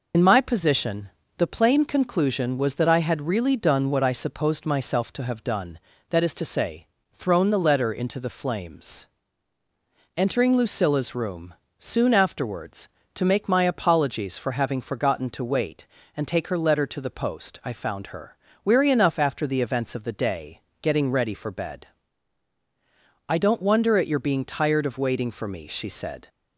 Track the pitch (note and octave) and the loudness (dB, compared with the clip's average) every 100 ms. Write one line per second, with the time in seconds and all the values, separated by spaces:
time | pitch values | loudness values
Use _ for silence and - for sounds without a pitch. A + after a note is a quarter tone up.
0 | _ E3+ F3+ A#3+ C4 A3+ D#3+ C#3 A#2 G2+ | _ 4 6 6 4 0 2 2 -2 -6
1 | G2+ _ _ - E3+ - A3+ C#4+ D4 C#4+ | -10 _ _ -2 -2 2 4 4 2 0
2 | B3+ - C#3+ B2+ B2 B2+ C#3 C#3 D#3+ E3 | 0 0 0 0 -2 0 -2 2 2 4
3 | D#3+ D#3+ D3 G3+ B3+ C4 E3 C3+ C3+ C#3 | 2 -2 0 0 0 2 2 2 2 2
4 | B2+ B2+ D3 - D3+ D#3 D#3 C#3+ - B2+ | 0 0 -6 -2 -2 -2 -2 -2 0 -2
5 | A#2 - B2 A#2 - G#2+ F2 D#2+ _ _ | -2 -6 -6 -4 -4 -4 -6 -14 _ _
6 | _ E3 E3 - E3+ - G2 D#2 _ _ | _ 0 0 -4 -6 -2 -4 -6 _ _
7 | _ _ F#3 F3 G3 G#3 D#3+ C#3+ A#2 G#2 | _ _ 0 2 2 2 2 2 0 -2
8 | A#2+ C3 B2 - C3+ G#2+ E2+ D2+ - - | -6 -4 -8 -6 -4 -4 -6 -14 -16 -16
9 | - _ _ _ _ _ _ _ _ _ | -18 _ _ _ _ _ _ _ _ _
10 | _ - F#3+ A#3+ B3+ B3+ A#3+ - E3 C#3+ | _ -2 0 2 4 4 2 2 2 2
11 | B2 B2 A2 F2 F2 - _ _ - A#3 | 0 -4 -4 -6 -14 -18 _ _ -2 2
12 | B3 A3 F#3 - A#2+ F#2 D#2+ - - _ | 4 4 2 0 -6 -6 -10 -16 -20 _
13 | _ - F#3 G#3 - F#3 F3+ - F#3 E3 | _ -2 2 2 2 2 2 2 2 4
14 | C#3 - G2 - C3+ B2 C3 C3 - B2 | 2 -2 -6 -6 -6 -2 -2 -2 -4 -2
15 | C#3 - B2+ - A#2+ C3 F2+ E2 - _ | 0 0 -4 -6 -2 -2 -2 -8 -20 _
16 | _ - D3 E3+ - F3 D#3+ D3+ C#3 - | _ -8 -2 -2 -2 0 2 2 0 -4
17 | C3 - A#2+ D#2+ - - C3 A#2 A#2+ G2+ | -8 -4 -4 -4 -12 -10 -10 -6 -6 -6
18 | G2 E2 - _ _ _ - B3 C#4+ B3+ | -10 -12 -14 _ _ _ 2 4 4 4
19 | F#3 - C#3+ - C#3+ C3 A#2 B2+ A2+ A#2 | 4 4 -2 0 -2 0 0 -2 -2 -6
20 | G#2+ G#2 A#2+ F2+ D2+ E2+ _ _ D#3 D3+ | -8 -2 -2 -2 -8 -18 _ _ 0 2
21 | C#3 C3 A2+ G2+ A2 F#2+ F2 C2 - _ | 2 0 0 -4 -8 -6 -8 -10 -18 _
22 | _ _ _ _ _ _ _ _ _ _ | _ _ _ _ _ _ _ _ _ _
23 | _ _ - E3 G3+ A3+ F#3+ A3 A3+ G#3 | _ _ -4 0 2 2 2 2 4 2
24 | D#3 D3 C#3+ C3+ B2+ - D3+ D3+ C#3+ B2+ | 2 0 0 -2 -4 -2 2 2 0 -2
25 | C3+ C3 B2 - G#2+ F2+ D2+ - - - | -2 0 -4 -4 -8 -8 -10 -8 -8 -8
26 | F2+ C2+ - _ _ | -8 -10 -16 _ _